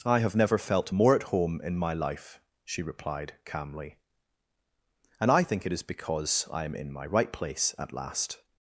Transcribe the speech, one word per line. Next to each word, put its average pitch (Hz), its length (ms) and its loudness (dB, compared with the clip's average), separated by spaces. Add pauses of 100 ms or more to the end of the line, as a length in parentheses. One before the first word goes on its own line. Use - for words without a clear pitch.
"I 120 140 4
have 107 160 2
never 107 220 6
felt 95 360 0
more 110 240 8
at - 100 0
home 85 380 0
in 87 140 -4
my 85 160 0
life," 73 480 -6 (240)
she - 180 -8
replied, 73 520 -8 (100)
calmly; 73 520 -8 (1200)
"and 110 100 6
I 170 120 6
think 107 240 -2
it 90 80 -2
is 85 100 -4
because - 680 -4
I 80 120 -4
am 76 100 -6
in 69 180 -8
my 67 140 -10
right 98 280 0
place - 460 -4
at 71 140 -8
last." - 520 -8 (180)